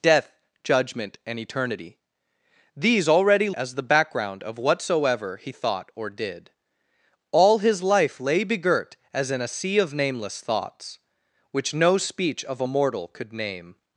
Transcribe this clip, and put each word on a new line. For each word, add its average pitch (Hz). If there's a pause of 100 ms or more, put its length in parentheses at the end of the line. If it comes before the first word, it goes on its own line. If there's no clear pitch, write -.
Death, 156 (240)
Judgment, 127
and 117
Eternity: 113 (760)
these 185
already 196
as 123
the 127
background 110
of 113
whatsoever 127
he -
thought 101
or 107
did. 101 (800)
All 196
his 202
life 185
lay 151
begirt 180 (160)
as 131
in 127
a 120
sea 190
of 175
nameless 135
Thoughts, - (520)
which 139
no 165
speech -
of 131
a 127
mortal 127
could 110
name. 95 (200)